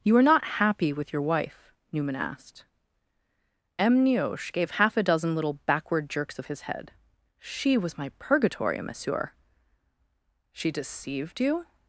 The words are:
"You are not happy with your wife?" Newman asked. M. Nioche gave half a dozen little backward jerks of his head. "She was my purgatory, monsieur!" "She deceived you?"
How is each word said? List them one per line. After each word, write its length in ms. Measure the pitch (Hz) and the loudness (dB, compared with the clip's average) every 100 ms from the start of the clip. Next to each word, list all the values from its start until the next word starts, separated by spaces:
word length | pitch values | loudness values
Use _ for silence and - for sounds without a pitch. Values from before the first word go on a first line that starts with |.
"You 140 | 208 233 | 6 6
are 60 | |
not 200 | 269 320 | 6 4
happy 500 | - - 208 208 156 | 2 0 0 2 -2
with 200 | 143 147 | -2 -4
your 80 | 147 | -2
wife?" 520 | 143 160 - - _ _ _ | 0 0 -2 -10 _ _ _
Newman 240 | 156 143 | -4 -2
asked. 500 | 131 73 - - - _ _ _ _ _ _ _ _ _ _ _ - | -4 -6 -8 -18 -20 _ _ _ _ _ _ _ _ _ _ _ 0
M. 260 | 214 254 | 4 4
Nioche 480 | 262 240 135 - - | 4 2 0 -4 -6
gave 200 | 175 165 | -4 -4
half 260 | - 214 - | 2 4 4
a 60 | |
dozen 320 | 185 165 165 | 2 2 2
little 180 | 160 156 147 | 0 -2 -2
backward 440 | - 147 - 160 147 | 0 -2 0 -4 -2
jerks 300 | 147 147 - | -6 -6 -10
of 80 | - | -10
his 160 | 143 | -10
head. 300 | - - - _ _ _ _ _ | -8 -8 -10 _ _ _ _ _
"She 400 | - - 277 262 | -14 -4 0 0
was 200 | 175 - | 0 -6
my 120 | 139 _ | -10 _
purgatory, 640 | - - 165 - 101 78 | 2 4 4 0 -2 -2
monsieur!" 500 | - - - - - _ _ _ _ _ _ _ _ _ _ _ _ | -8 -8 -4 -4 -6 _ _ _ _ _ _ _ _ _ _ _ _
"She 200 | - 165 | -6 -6
deceived 680 | 151 131 - - 139 156 - | -4 -10 -12 -10 -8 -8 -2
you?" 260 | 262 330 339 _ | -2 -2 -6 _